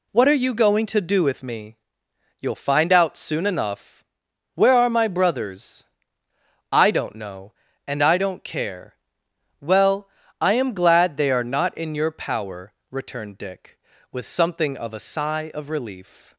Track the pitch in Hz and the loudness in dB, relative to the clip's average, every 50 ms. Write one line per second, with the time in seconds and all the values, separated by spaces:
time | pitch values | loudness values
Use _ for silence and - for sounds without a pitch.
0 | _ _ - 214 254 277 302 269 247 262 233 208 226 208 208 214 226 208 - 214 | _ _ 2 4 4 6 4 2 0 -2 2 4 4 4 4 2 0 0 -2 -2
1 | 180 160 202 190 165 139 131 - - 127 117 110 104 107 113 _ _ _ _ _ | 0 2 0 2 2 2 0 -2 -8 -8 -8 -8 -10 -14 -18 _ _ _ _ _
2 | _ _ _ _ _ _ _ _ - 131 110 - - - 139 151 160 175 185 180 | _ _ _ _ _ _ _ _ -6 -6 -6 -4 -2 0 2 2 4 4 4 4
3 | 170 156 - - - - 151 160 185 202 185 147 113 104 101 - - - _ _ | 4 2 0 -4 -4 -2 -2 -2 -2 -2 -2 -2 -4 -4 -6 -8 -12 -20 _ _
4 | _ _ _ _ _ _ _ _ _ _ _ 160 202 247 262 247 240 240 233 233 | _ _ _ _ _ _ _ _ _ _ _ 2 4 4 6 4 4 2 2 0
5 | 226 214 180 175 185 180 147 127 110 98 95 95 - - - - - _ _ _ | 0 0 0 2 2 2 2 -2 -6 -6 -8 -10 -12 -12 -12 -14 -16 _ _ _
6 | _ _ _ _ _ _ _ _ _ _ _ _ _ _ 135 147 175 214 185 151 | _ _ _ _ _ _ _ _ _ _ _ _ _ _ 4 4 4 4 4 0
7 | 123 - - 110 110 104 98 95 98 107 _ _ _ _ _ _ _ - 143 147 | -4 -4 -10 -10 -10 -10 -10 -12 -16 -18 _ _ _ _ _ _ _ -8 -2 0
8 | 143 151 175 180 196 196 185 - _ - - 147 120 104 92 90 95 104 _ _ | 2 2 2 2 0 -2 -4 -6 _ -10 -6 -6 -6 -6 -8 -10 -16 -20 _ _
9 | _ _ _ _ _ _ _ _ _ _ _ _ 143 147 185 196 196 196 196 196 | _ _ _ _ _ _ _ _ _ _ _ _ -2 2 4 4 4 4 2 -2
10 | 202 _ _ _ _ _ _ _ - 180 214 247 269 262 214 175 175 170 170 170 | -6 _ _ _ _ _ _ _ 0 0 2 2 0 -2 0 2 4 6 6 6
11 | 180 180 147 135 147 139 131 123 120 120 131 143 170 180 - - 165 156 151 147 | 4 2 0 -2 0 2 2 0 0 -2 -2 -2 -2 -2 -4 -6 -8 -6 -2 -2
12 | 151 160 156 - - - 127 113 104 95 90 90 92 107 _ _ _ _ 131 135 | -2 -4 -4 -8 -6 -4 -2 -2 -4 -6 -8 -12 -14 -16 _ _ _ _ -8 -8
13 | - - - 123 107 104 98 _ 104 95 92 _ _ - _ _ _ _ _ _ | -8 -6 -10 -10 -10 -10 -10 _ -10 -10 -10 _ _ -20 _ _ _ _ _ _
14 | _ _ - 127 123 - - - 165 175 170 - 165 143 135 - - 110 104 107 | _ _ -10 -8 -6 -4 0 2 2 0 2 -2 -2 -2 -2 -4 -6 -6 -6 -6
15 | - - - 156 147 151 156 156 156 160 - - 147 139 156 151 123 107 95 92 | -4 -4 -2 -2 -2 -2 -4 -4 -6 -6 -8 -10 -6 -4 -4 -4 -4 -6 -10 -12
16 | 92 _ _ - _ _ _ | -14 _ _ -20 _ _ _